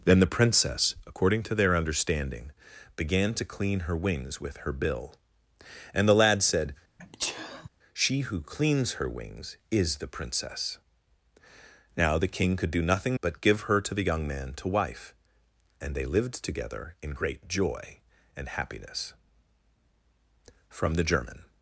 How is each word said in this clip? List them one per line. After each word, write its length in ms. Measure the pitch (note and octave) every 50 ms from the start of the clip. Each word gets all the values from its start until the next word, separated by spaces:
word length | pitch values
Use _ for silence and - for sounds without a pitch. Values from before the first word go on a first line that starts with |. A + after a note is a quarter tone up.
| -
Then 140 | E2+ F#2 F#2
the 80 | F#2
princess, 680 | E2+ - - A#2+ A#2 G#2+ - - C2+ B1+ - - - - - -
according 380 | - - - F#2 F#2+ G#2 A2+ G#2
to 120 | - A2
their 200 | G#2+ G2+ F#2 F2+
understanding, 760 | E2+ D#2+ D#2 D2 - - - E2 D2 C#2+ C2+ B1 A1+ A#1+ C#2+ - _ - - - - - - -
began 380 | - E2+ D2+ F#2 F#2 G2 G#2 A2+
to 100 | - A#2+
clean 360 | - - - G2+ G2 G2 F#2+
her 140 | E2+ D#2 F2
wings 460 | D#2+ F2 G2 E2+ C#2 B1+ C2+ - -
with 160 | - C#2+ -
her 160 | - - D2+ C#2
bill, 420 | C2+ C#2+ D#2+ C2 A#1+ A#1 - - _ _ _ _ _ _ _ _ _ - - - - - - -
and 160 | - G#2 G#2+
the 60 | G#2
lad 260 | G#2+ A2 G#2+ G#2+ G#2
said: 320 | - - - E2+ D2+ C2+ C#2 - _ _ _ - - - - _ - - - - - - - - - - _ _ _ _ _
'She 280 | - - - C3+ C#3
who 200 | C3+ A#2 G#2+ E2+
cleans 520 | D2 - - - D3+ D#3 D3 C#3 B2 G2+ -
her 160 | - - B1+
wings 480 | A#1 A#1 A1+ G#1 G1+ A#1+ - - - _ _ _
is 280 | A2 G#2+ F2+ D#2+ -
the 100 | - -
princess.' 720 | - - - D2+ A#1+ - - - - - - - - - - _ _ _ _ _ _ _ _ _ _ _ - _ - - - - - - - _ _ _
Now 200 | - E2+ D#2 D#2
the 100 | E2 F#2+
king 300 | F#2 - - G2 F2+ F#2
could 140 | F2 - F2
do 100 | D#2+ F2
nothing 380 | E2 E2+ F#2 F#2+ - B2+ B2+ B2
but 180 | - E2+ E2 -
give 220 | - G#2 G#2 G#2
her 180 | - - G#2 G2+
to 140 | G2 - G2+
the 100 | G#2 F#2+
young 240 | F2+ D#2+ D#2+ D#2 D2
man 240 | C#2 C#2 C2+ C2+ C2+
to 140 | - - F#2
wife, 460 | F#2 G#2 F#2+ B1+ A1+ - - - - _ _ _ _ _ _ _ _ _ _ _ _ _
and 140 | D2 C#2 C#2+
they 100 | C#2 C2
lived 400 | C2 D#2+ G2+ A#2+ B2+ B2 - -
together 520 | - D2+ - A#1 A1 A1 G#1+ A#1 D#2+ - _
in 120 | - D2+ C#2+
great 340 | - D#2+ D2 C#2+ - - -
joy 520 | F2+ F#2+ F#2+ D#2 - - - - - _ _ _ _ _ _ _ _
and 120 | C#2+ C#2 C2+
happiness. 680 | - - C2+ - A#1 G#1 G1+ - - - - - - _ _ _ _ _ _ _ _ _ _ _ _ _ _ _ _ _ _ _ _ _ _ _ _ _ _ - _ _ _ _
(From 280 | - - - D#2+ D#2+
the 80 | E2+ E2
German.) 440 | D#2+ E2+ C2+ A#1 - - - - _ _ _